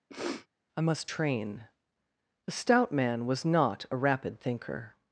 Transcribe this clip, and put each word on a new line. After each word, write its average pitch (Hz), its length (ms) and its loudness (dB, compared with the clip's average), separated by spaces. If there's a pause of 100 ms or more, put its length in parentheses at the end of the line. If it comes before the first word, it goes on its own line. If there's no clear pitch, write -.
(760)
I 160 40 -2
must 160 280 0
train.' 113 580 -2 (800)
The - 80 -8
stout 240 400 2
man 120 320 2
was 127 180 0
not 160 480 2
a 131 60 -2
rapid 131 420 0
thinker. - 580 -6 (160)